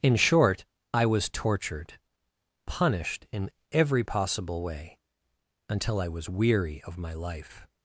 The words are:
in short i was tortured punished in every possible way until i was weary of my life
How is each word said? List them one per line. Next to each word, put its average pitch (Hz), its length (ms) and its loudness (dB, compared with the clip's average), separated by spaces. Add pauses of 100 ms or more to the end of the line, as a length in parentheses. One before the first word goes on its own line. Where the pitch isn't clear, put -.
in 127 120 6
short 110 500 4 (280)
i 117 120 4
was 110 240 2
tortured - 680 -4 (640)
punished - 680 -2
in 98 180 -4 (200)
every 143 320 2
possible 90 600 -4
way 78 380 -8 (680)
until 104 320 -2
i 90 80 -2
was 82 220 -6
weary 95 560 0
of 85 140 -12
my 82 160 -8
life 82 540 -10 (160)